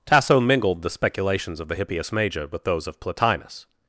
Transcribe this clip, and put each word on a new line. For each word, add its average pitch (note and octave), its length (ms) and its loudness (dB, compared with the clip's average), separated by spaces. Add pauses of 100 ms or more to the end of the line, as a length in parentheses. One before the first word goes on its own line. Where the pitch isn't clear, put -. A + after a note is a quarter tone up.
Tasso C#3+ 340 6
mingled A2+ 420 2
the E2+ 80 -4
speculations F#2+ 680 -2
of D#2+ 80 -10
the E2 80 -4
Hippias E2+ 380 -4
major G2 360 -2
with E2 160 -10
those E2 240 -2
of D#2+ 120 -12
Plotinus. - 640 -2 (220)